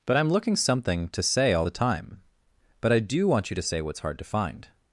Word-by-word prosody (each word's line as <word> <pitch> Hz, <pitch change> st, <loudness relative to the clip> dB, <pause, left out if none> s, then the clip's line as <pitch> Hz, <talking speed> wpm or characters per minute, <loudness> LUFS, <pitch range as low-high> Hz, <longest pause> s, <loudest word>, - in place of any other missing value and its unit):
"But 125 Hz, -, +3 dB
I'm 155 Hz, +1 st, +3 dB
looking 205 Hz, +4 st, +2 dB
something 95 Hz, -, +1 dB
to 90 Hz, -, -5 dB
say 130 Hz, +7 st, +4 dB
all 80 Hz, -1 st, +1 dB
the 85 Hz, -, -1 dB
time." 120 Hz, -5 st, -3 dB, 0.6 s
"But 115 Hz, +1 st, +3 dB
I 115 Hz, -, +5 dB
do 150 Hz, -, 0 dB
want 110 Hz, -, +1 dB
you -, -, -5 dB
to 90 Hz, -, -4 dB
say 85 Hz, -2 st, -2 dB
what's 75 Hz, -1 st, -7 dB
hard -, -, -6 dB
to -, -, -11 dB
find. -, -, -5 dB
115 Hz, 245 wpm, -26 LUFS, 90-135 Hz, 0.6 s, I